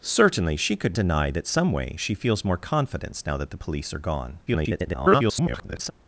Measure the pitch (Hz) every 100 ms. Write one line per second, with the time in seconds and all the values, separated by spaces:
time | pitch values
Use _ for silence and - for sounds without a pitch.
0 | - - 208 - 85 76 - 202 117 87
1 | 92 78 73 76 - 160 180 76 64 80
2 | - 101 120 107 101 92 - 151 135 -
3 | - - 76 71 71 73 - 76 - 76
4 | 85 73 64 76 - 107 76 - - 73
5 | - 143 113 - 170 - - - - -